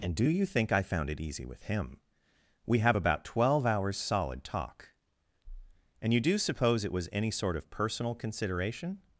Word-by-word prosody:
"And 90 -2 -3
do 115 - +3
you 175 +8 +4
think 120 - 0
I 95 - +5
found 85 -6 -3
it 75 - -5
easy 75 -4 -6
with 60 0 -14
him? - - -4 0.7
We 120 +2 +4
have 120 -1 +5
about 75 -7 +2
twelve 130 +4 +3
hours' 100 -3 +1
solid 65 0 -1
talk." - - -7 1.1
"And 115 - +1
you 120 - +5
do 175 - +3
suppose 120 - +2
it 100 - -3
was 90 -1 -3
any 110 +2 -1
sort 100 -6 -1
of 80 0 -8
personal 115 +3 -2
consideration?" 110 - -4
110 Hz, 185 wpm, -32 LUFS, 90-120 Hz, 1.1 s, I